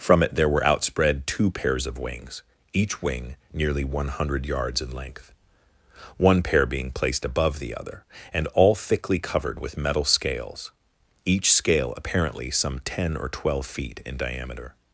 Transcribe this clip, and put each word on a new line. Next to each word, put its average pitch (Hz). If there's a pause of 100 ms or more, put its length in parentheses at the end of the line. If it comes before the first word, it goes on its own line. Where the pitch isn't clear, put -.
From 87
it -
there 78
were 73
outspread 73
two 101
pairs 64
of 62
wings, 62 (300)
each 104
wing 64 (160)
nearly 73
one 71
hundred 69
yards 62
in 64
length, 65 (840)
one 92
pair 71
being 65
placed -
above 69
the 58
other, 50 (260)
and 80
all 101
thickly -
covered 69
with 69
metal 73
scales; - (540)
each 95
scale 67
apparently 67
some 65
ten 82
or 65
twelve 69
feet -
in 64
diameter. 62 (200)